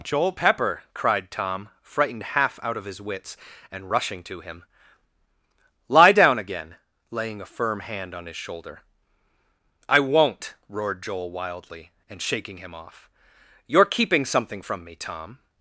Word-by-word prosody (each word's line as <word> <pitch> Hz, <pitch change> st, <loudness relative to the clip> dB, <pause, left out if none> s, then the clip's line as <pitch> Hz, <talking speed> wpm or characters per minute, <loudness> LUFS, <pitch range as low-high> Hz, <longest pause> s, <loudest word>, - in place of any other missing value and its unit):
"Joel 150 Hz, +6 st, 0 dB
Pepper!" 185 Hz, -, +1 dB
cried 95 Hz, 0 st, 0 dB
Tom, 95 Hz, +2 st, -6 dB
frightened 145 Hz, -7 st, -2 dB
half 140 Hz, +6 st, 0 dB
out 115 Hz, -1 st, -4 dB
of -, -, -9 dB
his 100 Hz, -1 st, -11 dB
wits, 100 Hz, -2 st, -9 dB, 0.3 s
and 95 Hz, +1 st, -10 dB
rushing 90 Hz, -3 st, -2 dB
to 90 Hz, -, -11 dB
him; 85 Hz, -1 st, -15 dB, 1.2 s
"lie -, -, +11 dB
down -, -, +7 dB
again," -, -, -9 dB, 0.3 s
laying 110 Hz, -2 st, -6 dB
a 95 Hz, -, -16 dB
firm 110 Hz, -3 st, -2 dB
hand 95 Hz, -5 st, -9 dB
on 85 Hz, -1 st, -12 dB
his 85 Hz, -, -12 dB
shoulder. 85 Hz, -, -11 dB, 1.1 s
"I -, -, +8 dB
won't," 140 Hz, -, +2 dB
roared 100 Hz, -2 st, -6 dB
Joel 90 Hz, -2 st, -7 dB
wildly, 90 Hz, -2 st, -10 dB, 0.2 s
and -, -, -12 dB
shaking 100 Hz, -3 st, -4 dB
him 90 Hz, -2 st, -15 dB
off. 80 Hz, 0 st, -19 dB, 0.6 s
"You're 195 Hz, +4 st, +7 dB
keeping 185 Hz, -, +2 dB
something 110 Hz, -6 st, -2 dB
from 90 Hz, -1 st, -8 dB
me, 85 Hz, -1 st, -17 dB
Tom." 95 Hz, -, -11 dB
100 Hz, 150 wpm, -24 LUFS, 90-115 Hz, 1.2 s, lie